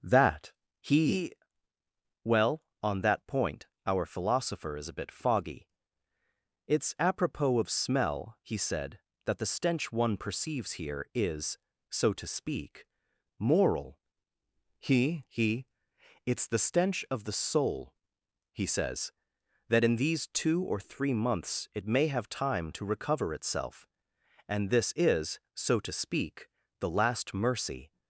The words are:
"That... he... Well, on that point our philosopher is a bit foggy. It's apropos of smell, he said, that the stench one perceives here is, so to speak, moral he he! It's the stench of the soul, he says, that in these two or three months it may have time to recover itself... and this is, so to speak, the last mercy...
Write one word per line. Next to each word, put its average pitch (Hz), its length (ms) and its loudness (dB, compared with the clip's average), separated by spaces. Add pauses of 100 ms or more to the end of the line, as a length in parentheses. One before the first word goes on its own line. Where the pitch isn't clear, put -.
"That... 104 500 4 (280)
he... 160 520 2 (880)
Well, 113 400 2 (180)
on 101 200 0
that 104 260 2
point 107 400 -2 (180)
our 95 200 2
philosopher 95 720 -2
is 76 120 -8
a 78 60 -12
bit 78 160 -8
foggy. 92 580 -2 (1000)
It's - 320 0
apropos 156 580 2
of 104 120 2
smell, 104 720 -2
he 110 160 -6
said, 71 420 -4 (260)
that 107 120 -2
the 110 80 -2
stench - 460 -2
one 113 260 2
perceives 123 560 -6
here 73 400 -6
is, 82 440 -2 (320)
so 110 240 2
to - 120 -8
speak, - 640 -8 (500)
moral 104 600 2 (800)
he 139 500 2
he! 113 380 0 (600)
It's - 220 -2
the 113 120 0
stench - 500 0
of 113 140 -2
the 107 80 -6
soul, 85 640 -2 (560)
he 98 140 -2
says, 69 460 -4 (560)
that 113 160 4
in 117 120 4
these 151 320 -2
two 170 360 0
or 98 160 -2
three 139 340 -4
months 110 600 -2
it 101 140 -6
may 135 200 2
have 131 220 -4
time 95 440 -2
to 104 120 -8
recover 104 480 -2
itself... - 540 -6 (600)
and 101 220 -2
this 117 260 2
is, 107 440 2 (160)
so 120 240 2
to 78 120 -8
speak, - 580 -6 (300)
the 92 100 -2
last 110 440 0
mercy... 98 560 -4 (200)